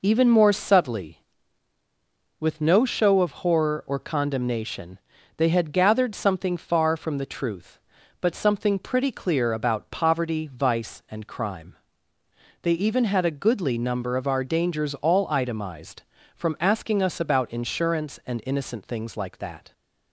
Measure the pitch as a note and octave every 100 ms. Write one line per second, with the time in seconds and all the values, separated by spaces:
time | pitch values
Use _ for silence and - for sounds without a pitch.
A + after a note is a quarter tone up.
0 | G3 A3 B3 A3+ G#3 G3 - F#3+ C#3 A2+
1 | D#2+ - _ _ _ _ _ _ _ _
2 | _ _ _ _ D#3 - D3+ F#3+ B3+ -
3 | G#3 G3 F3+ - F3 E3 D#3 D3+ - C#3
4 | - D3+ C#3+ C3+ B2 A#2 G#2+ - F2 F#2
5 | _ _ _ - E3 F3 D#3+ F3 F#3 A#3
6 | B3+ - G3+ F#3 F#3 F3 - E3+ D#3+ D#3+
7 | D#3+ C#3+ C#3 - B2+ F#2+ - _ _ _
8 | _ _ F3 - G#3 G3+ G#3 G3 - B3+
9 | C4 - F#3 D3 A#2+ A2 A#2+ A2 _ -
10 | D#3+ E3 D#3+ D#3+ D#3 B2 C3 A#2 A2 -
11 | _ A2 G#2+ - A2 F2 D#2+ - _ _
12 | _ _ _ _ - _ E3+ E3+ G#3+ A3+
13 | A3+ G3 E3+ D3 G#3+ A3+ D#3 A#2 B2 B2
14 | B2 B2+ C3+ C3 C3 D#3+ F3 D3+ D3+ C#3
15 | D#3+ F#3 G3 C#3+ B2 A2 G2 D#2+ F2 -
16 | _ _ _ _ E3 D3+ F3+ A3 - G#3
17 | F#3 - D3 C3+ B2 A#2+ A#2 - E3 D#3+
18 | D3+ - - A#2+ - C#3 C#3 A2 - A2+
19 | A2 - F#2+ - F#2 D#2+ - _ _ _
20 | _